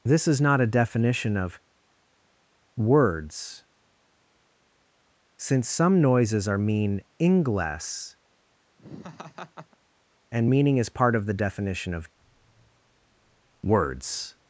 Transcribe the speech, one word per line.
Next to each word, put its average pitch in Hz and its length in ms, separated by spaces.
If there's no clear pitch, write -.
This 147 240
is 143 140
not 143 200
a 120 60
definition 113 680
of" 92 220
words," 107 880
since 131 320
some 180 320
noises 117 460
are 101 100
mean 104 460
ingless, 110 960
and 120 200
meaning 139 260
is 117 140
part 120 260
of 104 100
the 101 140
definition 98 540
of" 82 160
words." 78 720